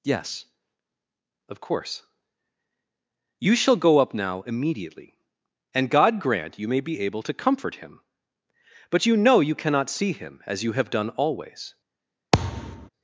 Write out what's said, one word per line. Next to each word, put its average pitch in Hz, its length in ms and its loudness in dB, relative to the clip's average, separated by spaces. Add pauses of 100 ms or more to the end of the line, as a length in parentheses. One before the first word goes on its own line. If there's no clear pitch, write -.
"Yes, 120 420 -6 (1000)
of - 140 -14
course. - 420 -6 (1400)
You 185 160 4
shall 247 200 4
go 160 240 6
up 131 160 2
now 95 280 -4
immediately; 117 760 -6 (580)
and 131 160 0
God 190 300 4
grant 92 380 -2
you 104 100 -4
may 131 120 0
be 143 200 -8
able 101 220 -4
to - 100 -6
comfort 262 440 0
him! - 240 -20 (880)
But 175 140 2
you 226 120 4
know 214 240 6
you 151 140 0
cannot 143 340 -2
see 196 240 -4
him 69 340 -12
as 101 160 -6
you 117 80 -2
have 113 180 -2
done 107 200 -2
always. 120 640 -6 (1300)